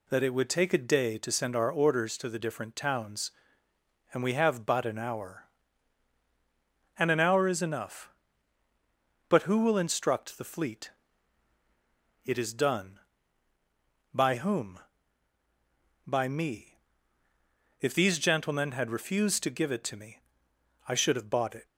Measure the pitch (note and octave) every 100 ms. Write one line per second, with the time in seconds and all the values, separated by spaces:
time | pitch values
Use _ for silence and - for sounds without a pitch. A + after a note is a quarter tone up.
0 | _ C3+ C3+ B2+ B2+ E3+ F3+ E3 A#2+ D3
1 | A#2+ A2 - - B2+ A#2+ A#2 D#3+ D3+ B2+
2 | A2+ - B2+ A2 A2+ - A2+ - C#3+ B2+
3 | G#2+ G#2 - _ _ _ _ _ _ _
4 | _ B2+ B2+ B2+ D#3+ B2 A2 B2 A#2+ A2
5 | A#2+ A2 F#2 F#2+ - _ _ _ _ _
6 | _ _ _ _ _ _ _ _ _ -
7 | E3 D#3+ E3+ F#3+ F#3+ F3 F3 C#3+ G2+ -
8 | - _ _ _ _ _ _ _ _ _
9 | _ _ _ E3 E3 G#3+ A3+ G#3 E3+ -
10 | - C3 - - B2+ - D3 A2 - _
11 | _ _ _ _ _ _ _ _ _ _
12 | _ _ - B2 A2+ A#2 C#3+ A#2 F#2+ G2
13 | _ _ _ _ _ _ _ _ _ _
14 | _ B2+ C3 B2 F3 G3 G2+ F#2 - _
15 | _ _ _ _ _ _ _ _ _ _
16 | - C3+ C3 C#3+ D#3+ G#2+ - _ _ _
17 | _ _ _ _ _ _ _ _ C3+ E3+
18 | F#3+ E3 F3 D#3+ D#3 C#3+ C#3+ B2+ A#2 A2+
19 | - G3 G#3 F3+ D3+ B2+ D#3 B2 - G#2
20 | A2 - _ _ _ _ _ _ - B2+
21 | - B2+ G#2+ A#2+ A#2 A2+ -